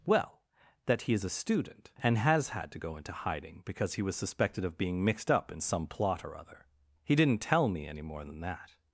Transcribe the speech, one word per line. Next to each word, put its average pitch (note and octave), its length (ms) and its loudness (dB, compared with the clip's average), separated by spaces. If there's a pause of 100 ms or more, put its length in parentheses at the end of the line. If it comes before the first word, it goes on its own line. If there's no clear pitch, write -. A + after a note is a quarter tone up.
"Well, - 360 2 (440)
that A#2+ 180 2
he A#2+ 100 2
is G#2 100 2
a F#2 60 -2
student - 600 -2 (100)
and A#2 160 6
has D3 320 4
had D#2 240 -8
to D#2+ 60 -12
go D#2+ 180 -6
into D#2 160 -10
hiding E2+ 540 -6
because F#2+ 280 -2
he G#2+ 80 -2
was F#2+ 140 0
suspected - 480 -2
of E2+ 140 -4
being F2+ 260 0
mixed G#2+ 260 0
up - 220 2
in D#2+ 80 -10
some E2 280 -2
plot F#2+ 360 -2
or D#2 120 -10
other. - 300 -18 (380)
He D3 120 2
didn't C#3+ 260 4
tell D#3 260 4
me D#2+ 180 -2
any D2+ 160 -8
more D2+ 220 -8
than D#2 160 -12
that." E2+ 340 -8 (200)